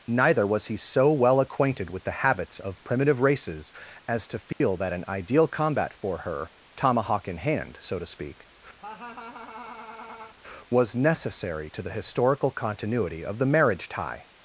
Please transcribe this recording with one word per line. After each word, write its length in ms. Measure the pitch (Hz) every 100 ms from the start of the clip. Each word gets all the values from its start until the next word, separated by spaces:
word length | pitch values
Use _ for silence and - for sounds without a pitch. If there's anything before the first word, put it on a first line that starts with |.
| -
Neither 400 | 120 127 117 101
was 180 | 107
he 120 | - 107
so 360 | - 127 139
well 260 | 156 120 135
acquainted 520 | 127 - 139 127 90
with 140 | 92
the 200 | - -
habits 340 | 135 110 82 -
of 240 | 98 92
primitive 360 | - 123 139 127
races 540 | 135 143 - 78 78 - - - -
as 200 | 117 -
to 120 | 113
feel 380 | - - 127 90
that 160 | 92
an 100 | 90 87
ideal 360 | 98 87 143 160
combat 460 | - 156 131 82
for 280 | - 101 85
her, 340 | - 73 78 - - -
tomahawk 500 | 139 120 104 104 -
in 80 | 87
hand, 420 | 113 135 64 -
so 180 | - 92
to 80 | 85
speak, 420 | - 73 - - - - - 202 202 240 233 226 269 226 220 233 233 220 226 226 233 220 - - - -
was 280 | 120 117 120
necessary 760 | 147 160 117 - 95 78 78
to 120 | -
the 120 | 90
historical 560 | 87 - - 123 139 139
continuity 760 | - 113 101 107 120 87 80
of 140 | 82 107
the 80 | 131
marriage 400 | 156 139 90 -
tie. 400 | - 76 58 - -